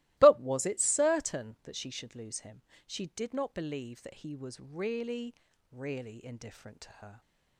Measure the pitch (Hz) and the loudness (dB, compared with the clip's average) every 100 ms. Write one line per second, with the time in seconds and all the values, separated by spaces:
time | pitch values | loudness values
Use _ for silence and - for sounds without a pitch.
0 | _ _ 294 127 - 131 180 - - - | _ _ 10 10 -2 0 0 0 2 4
1 | 302 320 - 143 110 113 - - 135 - | 4 4 0 -6 -8 -14 -12 -10 -8 -10
2 | 120 123 110 104 104 113 _ - - - | -12 -12 -10 -10 -12 -20 _ -20 -12 -8
3 | 180 - 233 262 277 - 156 143 120 120 | -8 -6 -6 -4 -4 -4 -4 -4 -6 -10
4 | - - 151 143 131 127 131 156 208 233 | -14 -12 -10 -8 -10 -12 -12 -6 -4 -2
5 | 233 240 240 - _ _ _ 123 139 131 | -4 -4 -6 -12 _ _ _ -10 -6 -6
6 | 120 113 127 120 110 - - - - - | -8 -12 -12 -12 -12 -14 -20 -18 -20 -18
7 | 104 107 _ _ _ | -18 -20 _ _ _